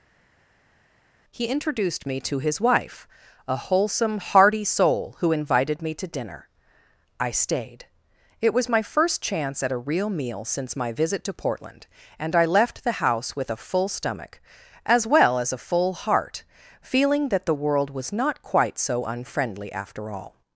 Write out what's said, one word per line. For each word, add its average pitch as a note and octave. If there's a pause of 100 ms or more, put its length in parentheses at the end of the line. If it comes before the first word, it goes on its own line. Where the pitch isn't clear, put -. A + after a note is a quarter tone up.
(1300)
He -
introduced A3+
me C3
to -
his D3+
wife, G#3 (400)
a C3
wholesome G#3
hearty G#3
soul A#2+
who E3
invited C#3+
me D#3+
to F3+
dinner. G#2 (720)
I B2
stayed. A#2+ (560)
It A3+
was B3
my A3+
first -
chance C#3+
at B2+
a B2+
real D#3
meal B2
since -
my A#2+
visit D#3+
to G3
Portland, - (320)
and D#3+
I E3+
left G3
the A3
house B2
with C#3
a A2+
full F#3
stomach, - (440)
as A3+
well D3
as B2
a C3
full F3+
heart, F3 (380)
feeling C#4
that G3
the D#3+
world C#3+
was C3+
not B3+
quite B2+
so B2
unfriendly A#2
after G#2+
all. F#2+ (180)